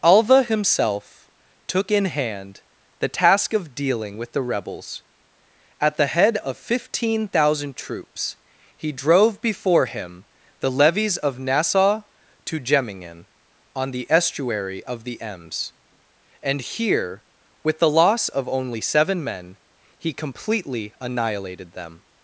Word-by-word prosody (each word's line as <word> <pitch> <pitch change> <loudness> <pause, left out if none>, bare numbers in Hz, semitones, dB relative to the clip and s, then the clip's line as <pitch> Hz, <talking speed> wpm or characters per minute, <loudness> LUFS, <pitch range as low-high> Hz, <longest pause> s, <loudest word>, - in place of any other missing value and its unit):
Alva 220 +10 +8
himself 200 - 0 0.4
took 190 +2 -1
in 205 -1 +3
hand 110 - -5 0.4
the - - 0
task 200 +3 +4
of 175 - -2
dealing 115 -7 -3
with 120 +2 -8
the 140 - -1
rebels. 120 -6 -6 0.8
At 150 0 +2
the 150 - +4
head 205 +9 +4
of 135 -9 -6
fifteen 225 -2 -2
thousand 150 -5 +1
troops - - -6 0.4
he 155 -1 -5
drove 185 - +4
before 190 - +2
him 90 -2 -9 0.4
the 135 - 0
levies 170 +9 +4
of 140 -4 -3
Nassau 190 +10 +3 0.4
to 160 - -3
Jemmingen 100 - -1 0.5
on 135 0 -3
the 125 -1 -6
estuary 120 - +1
of 120 -2 -8
the 120 0 -8
Ems, 90 -7 -6 0.7
and 140 0 -1
here 195 - -2 0.4
with 155 0 0
the 165 - +5
loss 170 +9 +4
of 135 -2 -3
only 130 -3 -3
seven 155 - +2
men 90 - -8 0.4
he 165 - -4
completely 140 - -4
annihilated 100 -8 -4
them. 85 -2 -13
140 Hz, 130 wpm, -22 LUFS, 115-185 Hz, 0.8 s, Alva